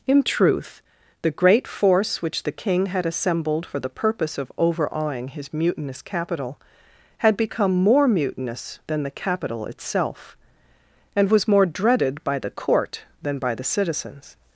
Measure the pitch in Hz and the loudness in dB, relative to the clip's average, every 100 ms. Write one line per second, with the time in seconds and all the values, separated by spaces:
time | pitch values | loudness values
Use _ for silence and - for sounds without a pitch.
0 | - 277 - - 180 143 - - _ _ | 4 2 2 2 2 2 -6 -20 _ _
1 | _ _ 165 - 180 226 - - 196 185 | _ _ -4 4 4 4 0 0 2 4
2 | 214 - 165 - - - 208 180 190 185 | 0 -4 -4 -4 -6 -4 -2 0 0 -2
3 | 165 - 190 170 156 156 170 143 131 - | -2 -2 -2 0 0 -2 -4 -6 -6 -2
4 | 220 220 156 - 135 - 170 165 156 156 | -2 0 -4 -4 -8 0 0 2 -2 -2
5 | 156 127 127 143 139 156 165 170 143 131 | -4 -4 -6 -10 -8 -2 -2 -2 -8 -10
6 | - 180 175 160 127 143 _ _ _ _ | -6 -6 -4 -4 -6 -8 _ _ _ _
7 | _ _ 220 202 220 - 196 185 185 269 | _ _ 2 2 -4 0 2 4 4 6
8 | 277 196 139 - 127 123 - - - 151 | 4 2 0 -2 -6 -6 -12 -16 -4 -4
9 | 143 - 196 185 143 117 107 - - 190 | -4 -4 -4 -4 -4 -6 -6 -8 -4 -2
10 | 135 127 - - _ _ _ _ _ _ | -2 -4 -20 -20 _ _ _ _ _ _
11 | _ 202 190 214 - 202 185 151 214 247 | _ 0 4 4 4 4 4 2 0 2
12 | 135 143 - 139 104 - - 202 - - | 0 -2 -4 -2 -4 -6 2 2 0 -10
13 | - _ 147 143 127 113 127 - 185 151 | -18 _ -6 -2 -2 -2 -4 -2 -2 -4
14 | 110 143 - - _ | -8 -14 -20 -20 _